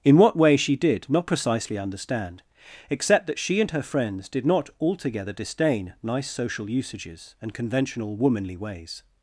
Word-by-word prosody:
In 140 +1 +9
what 215 +2 +8
way 155 -3 +7
she 145 0 +2
did 155 +2 +1
not 170 +5 +2
precisely 115 -9 -1
understand, 100 -1 -6 0.5
except - - +3
that - - -4
she 185 +5 +1
and 220 - +1
her 145 -4 -2
friends 105 -10 -3
did 135 - -4
not 175 -5 +2
altogether 135 - -3
disdain 110 - -2
nice 130 +5 -4
social 120 -5 -5
usages 110 -9 -7
and 110 -1 -9
conventional 120 -3 -3
womanly 105 -7 0
ways. 90 -4 -11
120 Hz, 165 wpm, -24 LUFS, 105-145 Hz, 0.5 s, In